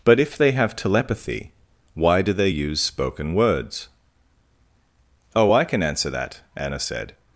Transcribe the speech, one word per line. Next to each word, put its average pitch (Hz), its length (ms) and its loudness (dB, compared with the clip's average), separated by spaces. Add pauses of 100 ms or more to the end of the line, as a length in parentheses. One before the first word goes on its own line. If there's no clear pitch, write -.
"But 120 160 8
if 151 180 -2
they 143 140 4
have 127 240 -2
telepathy, - 760 -2 (420)
why 85 280 4
do 98 120 0
they 98 160 0
use 76 340 -2
spoken 73 540 -6
words?" 101 540 -2 (1500)
"Oh, 107 180 4
I 131 140 4
can 113 180 -2
answer 73 280 -4
that," 64 300 -10 (140)
Anna 69 240 -8
said. 110 340 -10 (240)